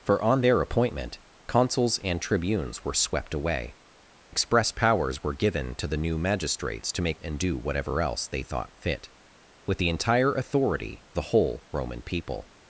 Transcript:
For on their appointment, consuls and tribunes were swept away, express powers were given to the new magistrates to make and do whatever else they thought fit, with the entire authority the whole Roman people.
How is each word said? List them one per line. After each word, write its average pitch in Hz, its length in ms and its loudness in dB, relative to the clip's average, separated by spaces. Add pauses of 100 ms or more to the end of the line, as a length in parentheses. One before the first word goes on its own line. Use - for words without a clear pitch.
For - 200 4
on 123 200 4
their 120 200 6
appointment, 73 580 0 (280)
consuls 123 520 2
and 87 220 0
tribunes 87 640 -2
were 69 100 -4
swept - 400 -2
away, 73 420 -2 (540)
express - 420 2
powers 87 520 2
were 76 100 -2
given 69 420 0
to - 120 -6
the 73 100 0
new 80 200 0
magistrates 80 760 -2
to - 80 -2
make 82 200 -2
and 78 160 -6
do 80 200 0
whatever 69 420 -2
else 69 280 -2
they 69 140 -4
thought 62 340 -6
fit, - 340 -4 (560)
with 98 120 0
the 87 120 0
entire 120 440 2
authority 123 680 -2 (120)
the - 180 -2
whole 76 400 2
Roman 60 300 -4
people. 69 480 -6 (180)